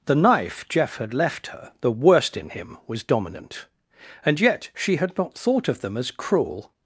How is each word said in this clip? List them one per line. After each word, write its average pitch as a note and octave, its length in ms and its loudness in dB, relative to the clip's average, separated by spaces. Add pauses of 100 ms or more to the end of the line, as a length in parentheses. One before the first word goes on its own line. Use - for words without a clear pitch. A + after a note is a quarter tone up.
The C#3+ 100 4
knife D#3 520 2
Jeff - 300 -2
had A2 160 -8
left D#3 340 -2
her - 340 -16
the B2 100 2
worst C#3 440 4
in D#2 140 -10
him D#2+ 280 -14 (100)
was A2+ 160 -8
dominant, - 640 -4 (580)
and D3+ 140 2
yet A3 340 0
she - 220 -2
had F3+ 220 -4
not F#3 200 -4
thought B3+ 300 0
of A#2+ 140 -2
them G2+ 140 -6
as B2+ 140 -4
cruel. - 640 -2 (140)